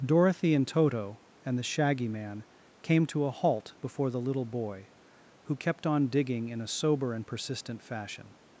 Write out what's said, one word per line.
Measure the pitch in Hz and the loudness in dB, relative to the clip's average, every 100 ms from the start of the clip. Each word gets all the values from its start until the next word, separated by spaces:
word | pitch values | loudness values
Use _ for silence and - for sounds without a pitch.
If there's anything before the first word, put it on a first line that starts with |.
Dorothy | 135 165 185 180 170 | 4 6 6 4 4
and | 147 127 | 4 4
Toto | 160 151 120 101 110 _ _ | 4 2 2 -6 -12 _ _
and | 135 123 | -4 -4
the | |
shaggy | 120 - 143 139 117 | -2 2 2 2 -2
man | 110 104 104 - - - _ | -4 -8 -10 -14 -20 -20 _
came | - 160 160 | 2 4 4
to | 151 | 0
a | 143 | -2
halt | 123 175 110 - - | 2 2 2 -4 -10
before | 127 - 135 | -10 -2 -2
the | 123 | 0
little | 123 135 | -2 -2
boy, | 120 120 107 95 98 - _ - - _ | -4 -4 -6 -8 -16 -20 _ -20 -20 _
who | - | -6
kept | 143 170 160 | -2 -2 -2
on | 156 147 135 | 0 2 2
digging | 135 131 117 117 | 2 0 -2 -4
in | 117 | -6
a | 110 | -6
sober | - 156 147 131 | -2 0 2 0
and | 113 107 | -4 -6
persistent | 117 - 127 - 117 | -8 -6 -8 -8 -12
fashion. | - 113 101 - 104 - - - | -8 -10 -8 -14 -18 -20 -20 -20